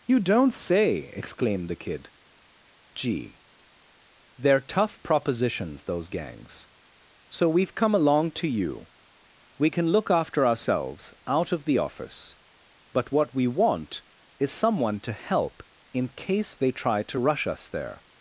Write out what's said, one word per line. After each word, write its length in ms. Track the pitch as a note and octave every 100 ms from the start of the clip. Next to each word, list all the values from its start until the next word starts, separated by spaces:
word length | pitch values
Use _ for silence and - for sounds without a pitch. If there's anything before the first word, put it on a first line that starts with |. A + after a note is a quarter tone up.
| -
"You 120 | B3+
don't 320 | F3+ A3 C4+
say!" 600 | - - F#3 G#3 F2+ C#2
exclaimed 560 | F#2+ - - A#2 G2 E2+
the 60 |
Kid. 340 | F2 - D2+ - - - _ _ _ - _ _
"Gee! 440 | - B2+ E2+ G#1+ - _ _ _ _ _ _ _ _ _
They're 240 | - C3+ C3+
tough 440 | - - G#3+ -
propositions, 800 | - D3+ - A#2+ B2 - E2+ D2
those 240 | - F2 E2
gangs." 640 | F2+ C#2 A1 A1 - - _ _ _ _ _ _
"So 220 | - E3+
we've 240 | E3 F#3+
come 200 | - A3
along 380 | G#3 D3 D3 E3
to 160 | - E3
you. 400 | A2+ E2+ A#1 - _ _ _ _ _ _ -
We 120 | D#3
can 180 | E3+ E3
look 220 | G3+ G#3+
after 360 | E3+ D#3+ - B2+
ourselves 680 | A2+ - F2+ C2 C#2+ - - -
out 240 | C#3+ F3
of 140 | E3 D3
the 120 | B2
office, 600 | C#2+ - - - - - _ _ _ _ _
but 180 | B2+ -
what 220 | C#3+ C#3+
we 120 | C3 B2
want 560 | C3 A3 F#2 D#2 - _ _ _ _
is 120 | C#3+
someone 480 | - A3+ G3+ A2+ G#2
to 100 | -
help 500 | G#2 - F3+ D#2+ - - - _
in 160 | C3 B2+
case 480 | - - G3+ G#3+ -
they 160 | C3
try 300 | - B2 G#2
to 160 | G#2 C3
rush 300 | C3 D3 -
us 200 | D2+ -
there. 360 | D#2+ B1+ G1+ _ _